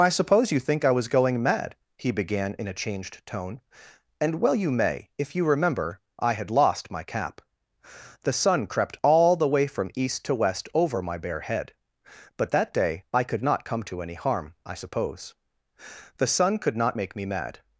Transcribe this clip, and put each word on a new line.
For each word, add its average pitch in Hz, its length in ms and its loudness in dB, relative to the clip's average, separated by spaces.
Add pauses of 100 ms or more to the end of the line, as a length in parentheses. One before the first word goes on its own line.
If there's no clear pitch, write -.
'"I 180 80 4
suppose 202 420 4
you 147 80 2
think 151 240 0
I 143 60 6
was 123 180 2
going 127 360 4
mad," 185 320 0 (200)
he - 140 -2
began 98 460 -2
in 107 120 -6
a 95 60 -6
changed 98 500 -8
tone. 101 380 -8 (600)
"And 160 160 0
well 277 180 2
you 190 160 0
may, 101 480 0
if - 160 -4
you 175 100 0
remember 139 540 0 (220)
I 117 140 2
had 101 160 -6
lost 117 380 2
my 85 140 -8
cap. - 380 -6 (800)
The 135 100 0
sun 160 360 2
crept - 360 -2
all 165 320 6
the 160 140 2
way 143 180 4
from 101 300 -4
east 127 300 -2
to 139 80 0
west 101 380 0
over 135 300 0
my 87 140 -4
bare 82 240 -6
head, 98 320 -4 (640)
but 113 160 0
that - 200 0
day 90 300 0 (100)
I 127 120 2
could 110 180 -4
not 139 220 0
come 113 260 -4
to 87 100 -6
any 85 140 -8
harm, 85 400 -4 (100)
I 92 100 -10
suppose. - 600 -6 (840)
The 131 80 2
sun 196 320 2
could 120 180 -2
not 117 200 0
make 101 220 -6
me 98 80 -6
mad. 87 360 -6 (200)